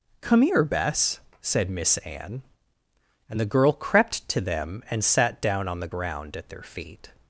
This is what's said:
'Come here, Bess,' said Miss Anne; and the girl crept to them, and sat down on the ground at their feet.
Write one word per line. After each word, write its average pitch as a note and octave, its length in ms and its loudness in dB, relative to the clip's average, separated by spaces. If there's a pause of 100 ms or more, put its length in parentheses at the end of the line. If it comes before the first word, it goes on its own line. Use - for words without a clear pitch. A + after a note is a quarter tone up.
(180)
'Come A#3 220 6
here, D#4+ 220 4
Bess,' A2 560 -2 (240)
said F#2+ 260 -2
Miss F2+ 300 0
Anne; F2+ 420 -12 (880)
and A2 100 -4
the A2 80 2
girl C3+ 280 4
crept - 560 2
to - 100 -2
them, F2+ 500 -4
and A2+ 140 -2
sat A#2+ 380 2
down G2 260 -2
on F2 140 -4
the F2 100 -6
ground D#2 480 -6
at - 140 -12
their F#2 140 -14
feet. - 500 -14 (160)